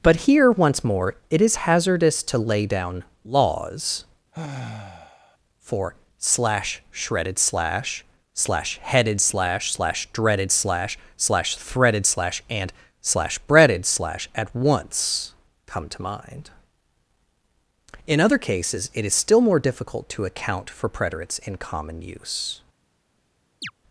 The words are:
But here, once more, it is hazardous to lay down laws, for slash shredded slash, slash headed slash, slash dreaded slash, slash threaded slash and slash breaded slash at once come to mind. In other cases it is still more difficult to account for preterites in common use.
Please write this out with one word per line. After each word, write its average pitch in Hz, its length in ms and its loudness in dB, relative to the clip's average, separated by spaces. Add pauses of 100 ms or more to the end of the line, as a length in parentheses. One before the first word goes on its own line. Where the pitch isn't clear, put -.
But 165 180 6
here, 277 300 8
once 165 320 2
more, 95 320 0 (140)
it 160 120 4
is 220 160 4
hazardous 170 640 2
to - 140 -2
lay 107 280 2
down 90 380 -4 (200)
laws, - 800 0 (1600)
for 95 340 -4 (220)
slash - 720 -2
shredded 92 480 -4
slash, 87 640 -2 (300)
slash - 480 -2
headed 107 400 2
slash, 92 520 -2
slash - 380 -2
dreaded 104 400 2
slash, 95 460 0 (180)
slash - 400 0
threaded 117 520 2
slash - 420 -2
and 101 240 -4 (280)
slash - 380 -2
breaded 139 460 4
slash - 480 -4
at 110 220 -6
once - 760 -2 (340)
come - 220 -8
to - 120 -12
mind. 107 480 -12 (1600)
In 151 120 2
other 220 200 4
cases 95 540 -4
it 110 120 -4
is 98 80 0
still - 280 4
more 202 180 4
difficult - 500 -4
to - 160 -6
account 92 440 -6
for - 200 -6
preterites 90 560 -6
in 98 120 -8
common 80 440 -8
use. - 600 -10 (1300)